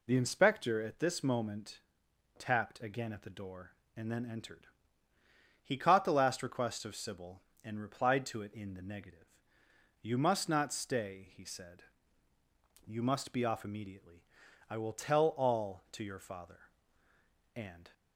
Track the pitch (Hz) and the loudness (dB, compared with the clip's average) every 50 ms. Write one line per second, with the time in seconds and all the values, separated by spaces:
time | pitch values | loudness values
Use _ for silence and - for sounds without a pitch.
0 | _ - 123 127 123 117 - - 185 214 208 - - 123 113 110 110 110 - _ | _ 4 4 4 4 2 4 6 6 6 6 4 -2 -2 0 0 -2 -4 -4 _
1 | 147 175 - - - 135 123 120 113 107 104 107 101 - - - _ _ _ _ | -2 -2 -2 0 0 2 2 2 0 -4 -6 -8 -10 -14 -18 -20 _ _ _ _
2 | _ _ _ _ _ _ _ - - - 127 117 107 - - - 120 107 101 120 | _ _ _ _ _ _ _ -12 0 2 2 2 2 -2 -8 -12 -12 -8 -6 -4
3 | 117 113 104 92 - 113 92 101 101 92 92 90 90 - _ _ _ _ _ 117 | -4 -4 -6 -8 -10 -14 -12 -10 -10 -10 -10 -12 -16 -16 _ _ _ _ _ -8
4 | 113 110 117 117 123 120 113 113 - - - - - - _ _ _ _ _ _ | -4 -4 -2 -4 -4 -6 -8 -10 -10 -12 -16 -18 -20 -20 _ _ _ _ _ _
5 | _ _ _ _ _ _ _ _ _ _ _ _ _ - 135 127 - 170 180 196 | _ _ _ _ _ _ _ _ _ _ _ _ _ -6 -6 2 6 6 6 8
6 | 190 190 151 139 131 131 123 - - 123 - - 123 113 - - - 107 98 - | 6 4 4 6 6 4 4 0 -6 -6 -2 -2 -2 -2 -2 -6 -10 -10 -10 -8
7 | - 113 101 87 90 87 92 92 _ _ _ _ - 110 104 107 107 101 - - | -8 -8 -8 -10 -12 -14 -14 -16 _ _ _ _ -12 -10 -8 -8 -8 -12 -4 2
8 | 131 123 135 139 131 - - 113 101 104 - 110 104 95 92 92 90 98 104 101 | 4 4 4 4 2 -2 -8 -8 -8 -8 -10 -10 -10 -10 -10 -10 -10 -10 -10 -10
9 | 92 90 82 82 - _ _ _ _ _ _ _ _ _ _ _ _ _ _ _ | -12 -16 -20 -20 -20 _ _ _ _ _ _ _ _ _ _ _ _ _ _ _
10 | - 107 120 127 147 170 196 - - - 160 147 147 123 - - - - 139 120 | -4 -2 0 4 4 4 4 2 0 2 2 2 2 0 -4 -8 -4 -2 -2 -2
11 | 107 98 95 95 92 - - - 92 - - - 92 87 87 92 - - _ _ | -2 -4 -8 -12 -16 -20 -20 -16 -14 -12 -12 -12 -12 -16 -18 -20 -20 -20 _ _
12 | _ _ _ _ _ _ _ _ _ _ _ _ _ _ _ - _ - 110 117 | _ _ _ _ _ _ _ _ _ _ _ _ _ _ _ -20 _ -6 -2 0
13 | 117 123 139 131 - - - 127 120 117 110 - - 104 104 107 107 98 95 98 | 4 4 2 2 0 -4 0 0 2 2 0 -2 -4 -8 -8 -8 -8 -10 -14 -16
14 | _ 85 85 87 _ _ _ - - - - _ - _ 107 113 113 110 107 - | _ -20 -20 -20 _ _ _ -20 -20 -20 -20 _ -12 _ -6 -4 -4 -4 -4 -6
15 | - - 147 151 156 160 156 131 131 127 120 113 107 98 95 92 _ _ - - | 0 4 4 6 6 4 2 2 2 4 4 2 0 -6 -8 -12 _ _ -10 -8
16 | 110 101 98 92 - - 95 90 87 92 92 - - _ _ _ _ _ _ _ | -8 -8 -8 -10 -10 -10 -12 -12 -12 -14 -18 -20 -20 _ _ _ _ _ _ _
17 | _ _ _ _ _ _ _ _ _ _ _ 123 107 95 87 85 87 - _ _ | _ _ _ _ _ _ _ _ _ _ _ -10 -10 -10 -12 -16 -20 -20 _ _
18 | _ _ _ | _ _ _